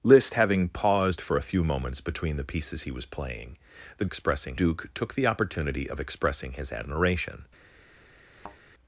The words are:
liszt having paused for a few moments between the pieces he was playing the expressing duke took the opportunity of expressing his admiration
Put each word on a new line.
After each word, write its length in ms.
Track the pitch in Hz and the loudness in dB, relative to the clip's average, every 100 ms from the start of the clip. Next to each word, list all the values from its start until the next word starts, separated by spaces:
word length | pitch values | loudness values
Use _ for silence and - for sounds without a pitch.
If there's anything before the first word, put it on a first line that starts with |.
liszt 300 | 117 135 - | 10 8 8
having 380 | - 107 95 87 | 2 4 4 2
paused 500 | - 104 101 95 87 | 0 2 4 2 0
for 160 | - 71 | 0 -2
a 60 | |
few 200 | - 92 | 0 0
moments 380 | 80 67 64 65 | 2 0 -2 -6
between 380 | - 71 80 73 | -6 -4 -4 -4
the 60 | |
pieces 400 | 67 85 - - | -4 -4 -4 -4
he 80 | - | -6
was 120 | 62 | -8
playing 540 | - - 67 57 62 - - - - - | -10 -8 -8 -10 -14 -18 -20 -20 -20 -6
the 80 | |
expressing 500 | 92 - - 73 67 65 | -4 -2 -2 -2 -4 0
duke 320 | 87 80 - | 0 0 -8
took 200 | - 117 | -6 -4
the 120 | - 123 | 0 0
opportunity 640 | 107 101 - 73 69 67 | 0 -2 -2 -4 -4 -6
of 120 | 69 | -8
expressing 500 | - - 76 69 65 | -8 -2 0 -2 -6
his 180 | 64 71 | -8 -8
admiration 760 | 55 60 76 90 87 - - - - - - - - - - - - - - - - | -8 -6 0 2 2 -4 -10 -20 -20 -20 -20 -20 -20 -20 -20 -20 -20 -20 -20 -20 -20